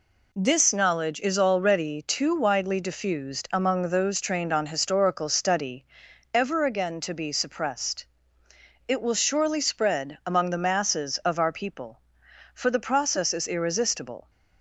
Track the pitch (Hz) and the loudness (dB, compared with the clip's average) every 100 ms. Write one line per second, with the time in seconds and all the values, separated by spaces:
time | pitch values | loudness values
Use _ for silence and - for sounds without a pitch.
0 | _ _ _ 190 190 320 - 196 196 165 | _ _ _ -2 2 4 2 4 2 2
1 | 160 151 196 190 190 185 196 190 156 151 | -2 -2 -2 4 4 6 4 4 2 -6
2 | - - 285 339 214 196 190 190 180 - | -6 -2 0 2 2 2 0 -2 -4 -4
3 | 202 156 135 135 - 185 185 185 180 180 | -4 -2 -4 -8 -4 0 2 2 2 0
4 | 196 190 - 180 170 156 151 156 - 190 | 0 -2 -2 -2 0 0 -2 -4 0 4
5 | 196 - 151 - 190 175 135 127 _ - | 2 2 -2 0 2 0 -2 -10 _ -20
6 | - - _ 233 254 320 285 202 175 165 | -20 -20 _ 0 2 0 0 0 -4 -4
7 | 170 170 156 143 151 - 151 123 - - | -6 -6 -4 -4 -6 -4 -4 -4 -8 -8
8 | - _ _ _ _ - - _ - 262 | -14 _ _ _ _ -20 -20 _ -4 -2
9 | 233 220 - 294 311 311 - - 214 156 | 0 0 2 2 2 0 -2 2 2 2
10 | 139 151 - 180 180 175 180 190 202 165 | -4 -8 0 2 2 0 0 0 0 -2
11 | 143 - 175 165 160 - 202 - 117 113 | -4 -2 -2 2 0 -2 -10 -8 -14 -14
12 | _ _ _ - - - 247 240 - 277 | _ _ _ -20 -20 -2 0 0 2 0
13 | 294 202 165 170 - 170 170 170 233 - | 2 0 -2 -2 -4 -2 0 0 -2 -2
14 | 123 113 _ _ _ _ | -8 -12 _ _ _ _